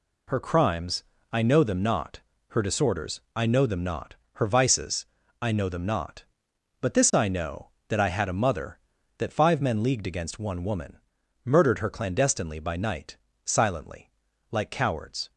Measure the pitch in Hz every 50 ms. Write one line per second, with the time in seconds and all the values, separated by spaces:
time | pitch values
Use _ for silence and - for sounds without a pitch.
0 | _ _ _ _ _ - 135 127 - - - 165 147 104 82 85 85 87 - -
1 | _ _ _ _ _ _ - 117 113 117 135 160 151 107 92 92 98 113 110 82
2 | 67 - - - _ _ _ _ _ _ - 120 101 98 - - 156 123 95 82
3 | - - - - _ _ _ 110 117 113 117 131 143 117 98 87 87 90 82 67
4 | - - - _ _ _ _ - 120 104 107 127 131 120 - - 69 - - -
5 | - _ _ _ _ _ _ _ 120 117 110 107 98 95 92 87 87 98 110 95
6 | 71 - - - _ _ _ _ _ _ _ _ _ _ _ _ - 123 - 254
7 | 254 - - 156 113 98 92 90 82 73 71 - - _ _ _ _ _ 110 101
8 | 101 92 85 101 104 92 90 95 117 135 120 82 67 69 - _ _ _ _ _
9 | _ _ _ _ 117 - - - 151 170 175 - 147 131 113 107 110 131 139 110
10 | 92 92 82 90 85 82 - - 104 104 92 87 87 98 107 87 71 - - -
11 | _ _ _ _ _ _ _ _ _ 120 131 165 175 131 107 - - 101 - -
12 | 110 95 90 87 135 135 - - 92 80 78 78 76 85 85 87 101 110 90 71
13 | - - - _ _ _ _ _ _ - - 135 117 104 87 76 - 50 - -
14 | - _ _ _ _ _ _ _ _ _ - 107 101 - - - 135 110 87 73
15 | - - - - - - _